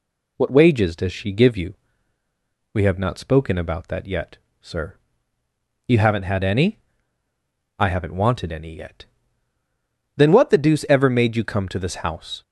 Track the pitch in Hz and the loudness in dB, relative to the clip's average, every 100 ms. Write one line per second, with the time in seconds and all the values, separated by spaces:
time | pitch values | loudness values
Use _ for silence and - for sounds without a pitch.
0 | _ _ _ _ 131 131 170 131 92 85 | _ _ _ _ 2 6 4 4 -2 -2
1 | 92 - 104 98 123 104 82 - _ _ | -6 -6 -10 2 2 2 -10 -12 _ _
2 | _ _ _ _ _ _ _ 110 98 92 | _ _ _ _ _ _ _ 0 0 0
3 | 95 78 - 135 139 90 82 82 - 90 | -6 -8 0 0 2 -4 -4 -8 -8 -10
4 | - 90 - - _ _ - 85 80 _ | -6 -8 -8 -16 _ _ -12 -10 -10 _
5 | _ _ _ _ _ _ _ _ - 117 | _ _ _ _ _ _ _ _ -2 2
6 | 110 104 92 95 95 107 185 - _ _ | 2 0 -4 -2 -2 0 -2 -4 _ _
7 | _ _ _ _ _ _ _ - 98 90 | _ _ _ _ _ _ _ -4 -2 -2
8 | 85 87 110 120 87 80 80 80 - _ | -6 -2 -2 -2 -8 -10 -14 -16 -18 _
9 | - _ _ _ _ _ _ _ _ _ | -20 _ _ _ _ _ _ _ _ _
10 | _ - 151 202 285 190 147 151 - 139 | _ 2 6 6 4 2 2 0 2 2
11 | 135 123 120 113 107 104 95 98 92 - | 4 2 0 -2 -4 -4 -4 -6 -6 -6
12 | 87 80 - - _ | -6 -8 -14 -18 _